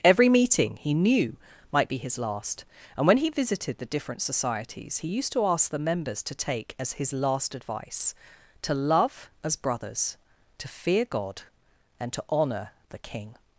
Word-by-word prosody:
Every 190 +8 +9
meeting 250 0 +5
he 150 0 0
knew 190 - +3 0.3
might - - +3
be 130 - -3
his 130 +1 -2
last, 105 -4 -4 0.3
and 135 - +1
when 195 +6 +8
he 320 +4 +1
visited 230 - -2
the 125 - -9
different 145 +5 -6
societies, - - -2
he - - -7
used 230 +12 -1
to 235 -6 +2
ask 175 -3 +4
the 150 - -4
members 155 -9 -2
to 145 - -6
take 115 -4 -4
as 130 - -1
his 140 0 -1
last 135 0 0
advice: 130 - 0 0.5
"To - - -1
love 160 - +1
as 155 0 +1
brothers, 125 -4 -2 0.4
to - - -10
fear 195 +7 +1
God, 100 - -6 0.6
and 120 +1 -7
to - - -4
honour 150 -4 -1 0.2
the - - -13
King." 110 +1 -12
150 Hz, 170 wpm, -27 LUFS, 125-195 Hz, 0.6 s, Every